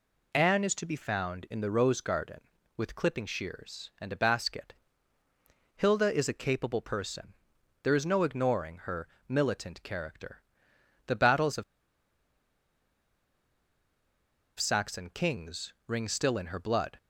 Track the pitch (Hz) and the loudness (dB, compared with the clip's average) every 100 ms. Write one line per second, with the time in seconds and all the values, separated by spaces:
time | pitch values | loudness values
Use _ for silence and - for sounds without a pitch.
0 | _ _ _ 139 170 196 196 - 170 151 | _ _ _ 2 4 4 0 -4 -4 -6
1 | - 101 90 90 - 113 104 110 131 123 | -2 -2 -2 -6 -8 -4 0 4 4 4
2 | - 85 - - _ _ _ - 110 - | 0 -2 -2 -14 _ _ _ -6 -6 0
3 | - 127 104 - 92 - - - - _ | 0 0 -6 -6 -6 -8 -14 -14 -16 _
4 | 101 95 113 117 - - - - _ _ | -8 2 2 2 -2 -8 -14 -20 _ _
5 | _ _ _ _ _ _ _ - 202 208 | _ _ _ _ _ _ _ 2 4 4
6 | 208 151 131 - - 131 123 117 - 107 | 4 2 0 -2 -2 0 0 -4 -2 -6
7 | 92 - - - _ _ _ _ 131 143 | -4 -10 -14 -20 _ _ _ _ 2 2
8 | 156 196 165 127 127 110 80 87 - 87 | 4 2 2 2 2 2 -2 -10 -6 -6
9 | 82 _ - 131 139 101 90 85 - 95 | -8 _ -2 2 2 0 -6 -12 -8 -6
10 | 80 - - - _ _ _ _ _ _ | -6 -10 -14 -14 _ _ _ _ _ _
11 | - 113 123 139 156 123 - _ _ _ | -6 4 6 6 2 -2 -10 _ _ _
12 | _ _ _ _ _ _ _ _ _ _ | _ _ _ _ _ _ _ _ _ _
13 | _ _ _ _ _ _ _ _ _ _ | _ _ _ _ _ _ _ _ _ _
14 | _ _ _ _ _ - - 107 101 - | _ _ _ _ _ -6 0 0 -2 -8
15 | 87 - 170 110 80 92 - _ - 117 | -12 -2 -2 -2 -8 -12 -12 _ -6 -4
16 | 110 - 139 113 87 92 107 113 78 - | -4 0 0 0 -4 -6 0 0 0 -8